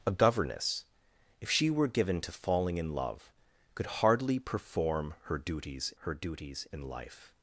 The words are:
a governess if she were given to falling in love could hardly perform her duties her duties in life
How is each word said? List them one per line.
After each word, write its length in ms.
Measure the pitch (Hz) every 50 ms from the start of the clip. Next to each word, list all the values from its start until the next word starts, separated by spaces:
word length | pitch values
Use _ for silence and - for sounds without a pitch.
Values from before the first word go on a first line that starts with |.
| -
a 40 | 110
governess 720 | 98 - 113 113 120 117 82 65 52 50 - - - - - _ _ _ _ _ _ _ _ _ _ _
if 100 | 110 -
she 200 | - - 156 160
were 180 | 156 151 151
given 340 | 131 117 120 101 92 90 85
to 100 | - -
falling 460 | - - - 95 90 90 90 90 87
in 180 | 85 82 80 73
love 360 | 67 64 60 53 - - - _ _ _ _ _ _ _ _ _
could 100 | - -
hardly 540 | - - - - 110 117 127 131 131 131 131
perform 760 | - - - 104 - - - 98 82 80 80 78 76 76 78 - -
her 140 | - 80
duties 560 | 71 71 - 80 73 - 73 67 65 - - - _
her 140 | - 85 78
duties 540 | 76 - 85 80 73 76 71 67 - - -
in 160 | - 76 69 65
life 420 | 64 60 62 - - - - - _ _